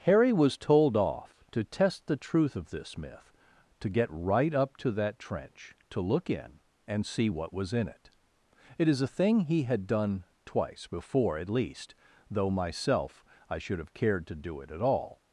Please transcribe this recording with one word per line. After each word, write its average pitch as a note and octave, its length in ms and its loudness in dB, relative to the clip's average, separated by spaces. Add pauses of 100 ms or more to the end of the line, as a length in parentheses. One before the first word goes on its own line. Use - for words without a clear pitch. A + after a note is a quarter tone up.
Harry A3+ 280 6
was D3 240 4
told D3 400 6
off E2 540 -2
to A2+ 120 -2
test - 440 0
the D#3 80 0
truth D3+ 400 0
of F2 160 -8
this - 260 -10
myth - 340 -14 (480)
to - 80 -6
get A#2 220 0
right G2 420 2
up C#3 240 0
to - 140 -2
that G#2 300 -2
trench, - 560 -12 (160)
to - 100 -4
look A2 260 0
in, C#2+ 320 -6 (280)
and G#2+ 180 -2
see A2+ 240 0
what E2 260 -4
was F#2 200 -4
in A#2 160 0
it. - 200 -18 (680)
It E3 100 2
is C#3 140 2
a C3+ 60 0
thing G#3+ 340 2
he D#3+ 220 2
had A2+ 240 -2
done G2+ 360 0 (220)
twice - 420 -4
before, F2+ 500 -2
at F2+ 120 -6
least, G#2 460 -4 (360)
though G2 180 0
myself F2+ 760 -2 (240)
I E2 80 -6
should F2 220 -6
have D#2 140 -14
cared G2 340 0
to F2 80 -10
do D2+ 260 -10
it C#2 100 -16
at D#2+ 100 -8
all. A2+ 380 -2 (140)